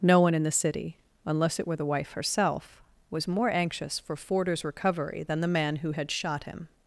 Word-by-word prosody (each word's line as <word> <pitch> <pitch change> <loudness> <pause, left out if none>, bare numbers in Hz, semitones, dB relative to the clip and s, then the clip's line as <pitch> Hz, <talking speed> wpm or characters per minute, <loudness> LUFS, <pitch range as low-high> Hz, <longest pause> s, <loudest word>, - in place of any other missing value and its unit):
No 180 -1 +9
one 175 -1 +7
in 160 -1 +2
the 155 - +1
city, 160 0 +1 0.3
unless 155 +1 +1
it - - -3
were 165 - -1
the 155 -2 -4
wife 145 -1 -2
herself, - - 0 0.3
was 160 0 -2
more 215 +7 +2
anxious 175 -5 -1
for 155 - -7
Forder's 185 +1 -1
recovery 155 0 -2
than 155 0 -1
the 170 - +1
man 155 -3 +1
who 155 +1 -3
had 150 -1 -3
shot 150 -6 -2
him. 175 -5 -12
160 Hz, 210 wpm, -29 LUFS, 155-175 Hz, 0.3 s, No